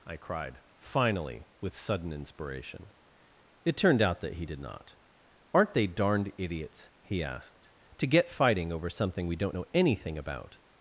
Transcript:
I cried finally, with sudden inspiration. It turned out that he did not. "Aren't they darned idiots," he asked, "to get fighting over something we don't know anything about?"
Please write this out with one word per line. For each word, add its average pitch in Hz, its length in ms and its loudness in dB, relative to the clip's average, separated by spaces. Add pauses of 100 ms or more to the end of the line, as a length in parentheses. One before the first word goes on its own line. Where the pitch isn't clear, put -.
I 85 120 -10
cried 73 420 -8 (180)
finally, 92 680 0 (160)
with 95 160 -4
sudden 87 340 -2
inspiration. 71 760 -10 (760)
It 165 140 0
turned 139 240 6
out 92 200 4
that - 120 -6
he 82 120 -6
did 73 160 -8
not. - 360 -12 (580)
"Aren't 208 200 4
they 110 140 4
darned 101 500 2
idiots," 82 520 -6 (120)
he 92 200 -2
asked, - 480 -8 (280)
"to 147 100 0
get 160 220 4
fighting 92 420 2
over 82 180 -4
something 92 380 -2
we 85 80 0
don't 90 200 -2
know 87 200 -4
anything 127 460 2
about?" 69 400 -10 (220)